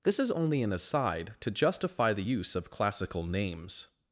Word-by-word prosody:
This 200 - +4
is 265 -4 +3
only 155 - +2
an 105 -3 0
aside 90 - 0
to - - -2
justify 155 - +3
the 100 -2 -2
use 95 -3 -1
of 90 -1 -4
classical 100 -4 -1
names. 90 -1 -3
100 Hz, 175 wpm, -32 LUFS, 90-150 Hz, -, This